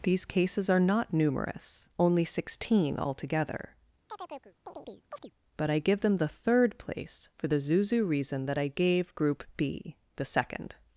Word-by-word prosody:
These 185 -1 +1
cases 185 +2 0
are 185 0 +6
not 195 +5 +2
numerous, 155 -3 -1
only 175 -1 +4
sixteen 185 0 0
altogether, 145 +3 -4 1.8
but 155 0 -1
I 150 0 +2
give 195 +6 +1
them 205 -3 +3
the 155 -3 0
third 240 +4 +3
place - - -10
for 160 - -4
the 150 -1 +2
zuzu 200 +10 +2
reason 140 -3 -2
that 140 +1 -2
I 145 - 0
gave 180 +4 +1
group 145 -3 -1
B, - - -4 0.2
the - - -4
second. - - -3
175 Hz, 140 wpm, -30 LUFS, 150-195 Hz, 1.8 s, are